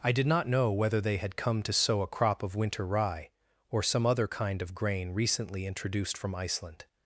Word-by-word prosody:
I 120 - +4
did 135 +2 +2
not 165 +4 +3
know 125 -2 +3
whether 110 +2 +2
they 105 -1 0
had 95 +1 -6
come 115 -3 0
to 105 - -2
sow 105 0 +5
a 95 - -2
crop 105 -2 +1
of 105 -1 -5
winter 105 -1 -2
rye, 95 -5 -1 0.4
or - - 0
some 120 -1 +3
other 120 -2 +3
kind 100 -2 -3
of 90 0 -7
grain 95 -2 -2
recently 105 -2 0
introduced 95 0 -3
from 100 -1 -5
Iceland. 85 -2 -5
105 Hz, 215 wpm, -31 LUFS, 95-110 Hz, 0.4 s, sow